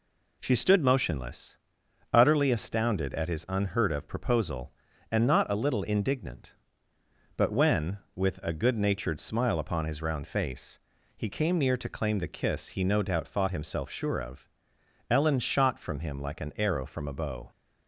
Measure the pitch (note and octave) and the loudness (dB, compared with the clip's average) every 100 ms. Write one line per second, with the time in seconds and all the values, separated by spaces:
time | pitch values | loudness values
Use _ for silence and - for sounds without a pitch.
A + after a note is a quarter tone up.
0 | _ _ _ _ - B2+ - F#3+ C3+ C3 | _ _ _ _ 2 2 6 4 6 2
1 | - C#2+ A#1+ - - - _ _ _ _ | 2 -4 -6 -8 -10 -14 _ _ _ _
2 | _ A#2 B2+ D3+ C#3 A#2 - A2+ A#2 F#2+ | _ 6 6 6 2 0 0 0 0 0
3 | C#2 - D#2+ D#2+ - F#2+ G2 F#2+ G#2 D2 | -2 -2 -2 -2 -2 -2 0 0 2 0
4 | - E2+ - A#2+ E2 C2 B1+ _ _ _ | -4 -6 2 2 2 -6 -8 _ _ _
5 | _ A2+ A#2+ F3 - G#2 C3+ A#2+ F#2+ G#2 | _ 0 4 2 2 0 0 0 0 0
6 | G#2 C3+ E2+ A#1+ - _ _ _ _ _ | 0 -2 -6 -12 -18 _ _ _ _ _
7 | _ _ _ - G#2 G#2+ D#3 F#2+ D#2 G2 | _ _ _ 0 0 4 4 4 0 -4
8 | _ - F#2+ - F#2 D#2+ A#2 A#2 G2+ G2 | _ 0 0 0 -6 0 0 2 0 0
9 | - D#2 - A2 B2 E2+ D2+ E2+ D#2+ D2+ | -2 -4 -4 0 0 0 -2 -2 -2 -4
10 | D#2+ D#2 D2 G#2+ D#2 B1 - - _ _ | -4 -4 -4 -4 -4 -6 -10 -14 _ _
11 | _ _ G#2+ - D#3 F3 C3+ B2+ - - | _ _ -8 -2 0 2 2 0 -2 -2
12 | G#2+ G#2+ E2 - A#2+ D2+ - - F#2 G#2+ | 0 0 -2 -2 -2 -2 -4 -2 2 2
13 | G2+ F2 D2 G2+ F#2+ F2 D2+ D#2+ C2+ - | 2 -2 -2 -2 0 -2 -4 -6 -6 -6
14 | D3+ F2+ A#1+ C2 _ _ _ _ _ _ | -4 -4 -6 -10 _ _ _ _ _ _
15 | _ B2+ D#3 C3+ - - C3+ - - D2+ | _ 2 4 0 0 2 0 0 -6 -4
16 | D#2 C#2 C#2 D#2 D2 - G#2 D2+ C2 - | -4 -4 -6 -4 -8 -2 -2 0 -4 -6
17 | D2 C#2 D2+ B1 A#1 _ _ _ | -6 -4 -4 -6 -10 _ _ _